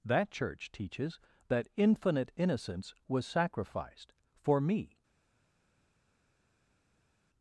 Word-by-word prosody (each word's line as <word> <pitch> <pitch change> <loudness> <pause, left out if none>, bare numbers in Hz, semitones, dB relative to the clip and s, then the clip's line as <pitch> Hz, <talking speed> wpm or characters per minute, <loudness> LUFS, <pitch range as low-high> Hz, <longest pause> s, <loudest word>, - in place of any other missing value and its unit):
That - - +3
Church - - -5
teaches 125 - -6 0.3
that 120 -2 +1
infinite 195 -10 +4
innocence 125 - -1
was 130 -2 0
sacrificed 170 - -2 0.2
for 145 -1 +3
me! 180 +10 0
140 Hz, 80 wpm, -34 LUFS, 120-175 Hz, 0.3 s, infinite